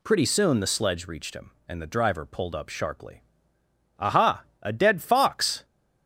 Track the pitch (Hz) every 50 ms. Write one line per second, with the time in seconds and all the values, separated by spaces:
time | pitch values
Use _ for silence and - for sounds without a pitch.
0 | _ - 214 185 131 - - - 208 175 135 110 95 - - - 113 98 90 85
1 | 87 87 82 73 - - - - - - _ _ _ - 87 87 82 78 - 117
2 | 117 107 92 80 73 - - - 92 87 80 76 71 - - - - 78 69 _
3 | 53 50 - - _ _ _ _ _ _ _ _ _ _ _ _ _ _ _ _
4 | 98 101 - 170 220 214 - - - _ _ _ - 104 113 113 185 214 214 160
5 | - - 233 262 269 196 - - - - - - - _ _ _ _ _ _ _
6 | _